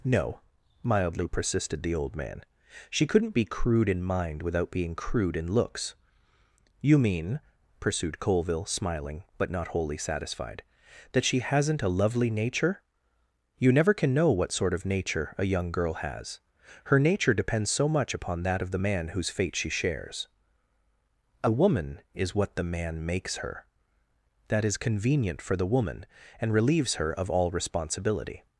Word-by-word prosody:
"No," 130 -3 +1 0.4
mildly 90 -7 +1
persisted - - -2
the 85 -1 -1
old 70 -6 -3
man; - - -8 0.5
"she 155 - +3
couldn't 215 +7 +3
be 115 - +4
crude 115 +2 +2
in 95 -2 +1
mind 90 -4 -3
without 85 0 -2
being 85 -2 -3
crude 90 -7 -1
in 85 +2 -4
looks." 120 +3 0 0.9
"You 150 +4 +7
mean," 105 - +1 0.4
pursued - - -2
Colville, 85 -3 0
smiling, 75 0 -4
but - - -1
not - - -3
wholly 75 -3 -2
satisfied, - - -6 0.5
"that 130 -1 +3
she 130 - +4
hasn't 145 +2 +1
a - - +2
lovely 110 +6 +2
nature?" 125 - 0 0.8
"You 130 0 +7
never 155 +10 +7
can 155 -10 +1
know 160 +3 +5
what - - 0
sort 95 -4 +1
of 85 - -3
nature 95 -1 -2
a 95 - 0
young 90 -3 -1
girl 85 -2 -1
has. - - -7 0.5
Her 140 - +6
nature 155 -2 +5
depends 105 -2 0
so 140 - +3
much 150 -5 +1
upon 85 -2 -5
that 95 0 0
of 90 - -5
the 95 - -1
man 95 -4 -1
whose 90 -2 -2
fate - - -2
she - - 0
shares." - - -3 1.1
"A - - +4
woman 120 - +2
is 95 0 -3
what 100 -1 0
the 95 - -2
man 85 -2 -5
makes 90 +2 -3
her? - - -8 0.8
That 110 0 +1
is 105 -2 +2
convenient 115 - 0
for 95 - -2
the 90 0 0
woman, 130 +2 0 0.3
and 110 -1 -1
relieves 125 +4 +4
her 80 +1 -1
of 95 - -4
all 90 -1 +2
responsibility." 95 +6 -3
95 Hz, 165 wpm, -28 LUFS, 85-125 Hz, 1.1 s, You